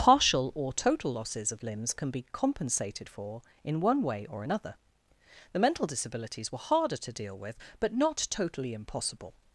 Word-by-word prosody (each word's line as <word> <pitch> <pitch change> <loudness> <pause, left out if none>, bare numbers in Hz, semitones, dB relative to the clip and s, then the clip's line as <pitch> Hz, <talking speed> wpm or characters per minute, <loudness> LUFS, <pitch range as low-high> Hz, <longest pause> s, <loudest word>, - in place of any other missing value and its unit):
Partial 250 - +8
or 135 -3 -3
total 245 - +2
losses 110 -1 -2
of 115 - -11
limbs 115 0 -2
can 145 -4 -4
be 130 -1 -5
compensated 160 - 0
for 105 +2 -10 0.2
in 155 +2 -1
one 240 +9 +5
way 105 - -2
or 105 -1 -8
another. 210 - -3 0.8
The - - 0
mental 280 +8 +4
disabilities 115 -5 -4
were - - -6
harder 310 0 +2
to 125 - -8
deal 100 -4 -8
with, 105 +4 -10 0.2
but 220 0 +1
not 300 +4 +3
totally 135 - -2
impossible. 105 -1 -5
130 Hz, 170 wpm, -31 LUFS, -, 0.8 s, Partial